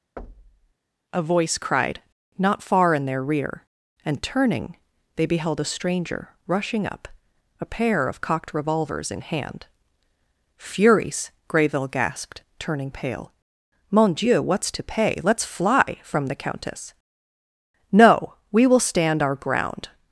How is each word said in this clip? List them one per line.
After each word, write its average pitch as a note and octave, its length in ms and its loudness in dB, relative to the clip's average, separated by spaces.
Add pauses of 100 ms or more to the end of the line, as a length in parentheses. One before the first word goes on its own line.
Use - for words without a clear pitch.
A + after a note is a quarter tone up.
(1120)
a F3+ 80 -2
voice E3 360 0
cried, - 440 -2 (360)
not F#3+ 240 0
far F3+ 320 4
in C#3 120 -2
their C3 180 -4
rear, C#3+ 420 -4 (380)
and D3 180 -4
turning, A#3 540 -2 (400)
they E3 100 2
beheld D#3+ 340 -2
a D3 140 -4
stranger F3+ 560 -4 (160)
rushing G3+ 400 -2
up, - 220 -10 (520)
a E3+ 60 -6
pair G#3 420 0
of - 140 -8
cocked - 320 -4
revolvers D3+ 560 -4
in F#2 120 -8
hand. - 440 -8 (920)
"Furies!" - 760 2 (160)
Greyville D3 420 0
gasped, - 520 -4 (160)
turning C#3 320 -6
pale. - 420 -8 (580)
"Mon G#3 220 6
Dieu! F#3+ 300 2
what's E3 300 -2
to - 120 -10
pay? - 400 0
Let's - 220 2
fly!" - 580 0
from C#3+ 220 -2
the C3 100 -4
countess. - 580 -10 (960)
"No! G#3 440 8 (180)
we A#3 140 6
will B3+ 140 6
stand D#3+ 420 0
our C#3 140 0
ground!" - 520 -4 (240)